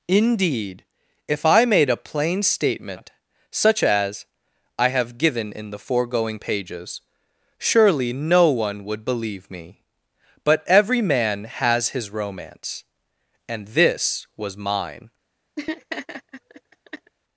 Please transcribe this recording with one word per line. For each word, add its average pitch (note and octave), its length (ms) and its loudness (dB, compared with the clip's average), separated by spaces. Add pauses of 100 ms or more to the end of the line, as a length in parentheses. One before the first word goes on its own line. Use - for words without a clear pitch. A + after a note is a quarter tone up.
Indeed, F3+ 760 0 (420)
if D3 180 -2
I F#3 200 6
made F3+ 240 4
a A#2+ 80 0
plain E3+ 460 -4
statement, G#2+ 680 -4 (400)
such - 320 2
as G#2 420 0 (520)
I B2 120 4
have B2 280 -2
given A#2+ 340 0
in G#2+ 180 -10
the G2+ 100 -10
foregoing A#2+ 600 -2
pages, F2+ 640 -8 (560)
surely D#3+ 540 4
no D#3+ 380 4
one G#2 340 -2
would G#2+ 220 -6
believe A2+ 460 -4
me. F2 300 -14 (600)
But D#3 220 2
every G#3 360 4
man A#2 420 0
has A#2+ 460 0
his A2 200 -6
romance, G2 760 -8 (640)
and A2 220 -8
this B2 680 0
was G2+ 220 -6
mine. G2 540 -6 (2250)